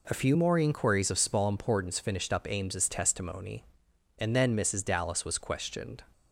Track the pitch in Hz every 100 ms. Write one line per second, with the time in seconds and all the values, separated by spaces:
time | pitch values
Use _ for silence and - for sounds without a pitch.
0 | - - 131 160 170 170 151 147 117 98
1 | 98 98 - 107 101 101 - 104 92 -
2 | - 95 - 92 - 101 95 92 - -
3 | 87 - 87 92 95 110 - _ _ _
4 | _ - 110 123 131 110 - 98 95 90
5 | 85 85 78 - - 85 - - - 120
6 | - _ _